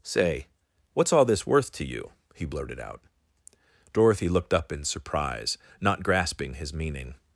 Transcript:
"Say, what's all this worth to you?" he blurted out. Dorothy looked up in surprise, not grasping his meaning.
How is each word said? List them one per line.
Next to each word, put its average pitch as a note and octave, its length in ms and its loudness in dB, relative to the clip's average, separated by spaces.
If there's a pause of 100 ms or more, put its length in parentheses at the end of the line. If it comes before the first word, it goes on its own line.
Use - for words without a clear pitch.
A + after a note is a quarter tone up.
"Say, E2 440 -2 (460)
what's E3+ 200 2
all D3 120 8
this A2+ 200 2
worth B2+ 280 2
to - 120 -8
you?" A#1 280 -10 (200)
he - 120 -8
blurted C2+ 340 -8
out. G#1+ 240 -14 (920)
Dorothy G#2+ 360 4
looked F2 220 0
up E2 200 0
in D2 120 -8
surprise, C2+ 760 -4 (200)
not G2 220 0
grasping F2+ 540 0
his D2 180 -10
meaning. C#2+ 440 -8 (180)